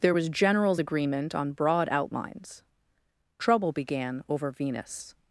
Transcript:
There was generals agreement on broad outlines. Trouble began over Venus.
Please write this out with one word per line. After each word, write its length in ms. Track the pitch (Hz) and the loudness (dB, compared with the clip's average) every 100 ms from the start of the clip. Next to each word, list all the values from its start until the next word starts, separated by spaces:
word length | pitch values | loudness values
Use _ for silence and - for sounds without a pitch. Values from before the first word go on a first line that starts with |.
There 140 | 180 | 4
was 160 | 175 165 | 2 0
generals 520 | 151 196 208 208 170 | 2 4 4 4 2
agreement 560 | 156 156 143 139 151 | 0 0 0 0 -2
on 180 | 151 143 | -4 -4
broad 360 | 143 151 170 165 | 0 2 2 2
outlines. 720 | 143 - 123 - - - - _ _ _ _ _ _ _ _ | 0 -2 -6 -8 -14 -18 -20 _ _ _ _ _ _ _ _
Trouble 340 | - 233 180 | 2 4 2
began 500 | 147 131 135 127 127 - | -2 -4 -4 -2 -6 -4
over 220 | 147 139 | -2 -2
Venus. 640 | 127 139 117 - - - _ _ | -4 -4 -4 -8 -14 -14 _ _